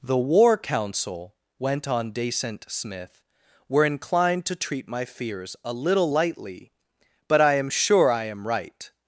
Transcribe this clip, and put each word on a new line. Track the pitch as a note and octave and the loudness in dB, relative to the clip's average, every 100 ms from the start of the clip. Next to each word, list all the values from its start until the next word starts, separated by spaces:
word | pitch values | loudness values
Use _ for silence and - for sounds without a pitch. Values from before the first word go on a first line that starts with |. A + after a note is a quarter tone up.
"The | B2+ C3 | 0 0
War | C3 E3+ A#3 A3 | 4 6 6 4
Council," | - C3 G#2 - - F2 F2+ _ _ _ | 0 -4 -2 -6 -6 -8 -12 _ _ _
went | C3 C#3+ C#3+ | -4 -4 -2
on | A#2+ A2+ | -4 -2
Dacent | A2 A#2+ - A#2+ G#2+ - | -4 -4 -4 -6 -10 -10
Smith, | - A2+ F#2+ F2+ _ _ _ _ _ _ | -10 -8 -10 -14 _ _ _ _ _ _
"were | C#3 | 2
inclined | D3+ C#3+ - F3 F3+ F3+ F3 | 2 0 -2 2 2 0 -4
to | |
treat | F3+ - C3+ - | -6 -6 -6 -6
my | A#2+ | -8
fears | B2 - A#2 G2 F#2 - | -8 -6 -6 -6 -10 -12
a | A#2+ | -10
little | A#2+ D3+ G3 E3+ | -4 0 2 2
lightly, | C#3+ E3+ - G#2 F#2 G2+ _ _ _ _ _ _ | 2 0 -4 -12 -14 -18 _ _ _ _ _ _
but | D#3 | 4
I | D3+ | 6
am | C#3+ C3+ | 4 0
sure | - - G3+ C#3+ | -2 4 6 6
I | A#2 | 2
am | A2 G2+ G#2 | -4 -8 -4
right. | A2+ E2+ _ - _ | -4 -4 _ -20 _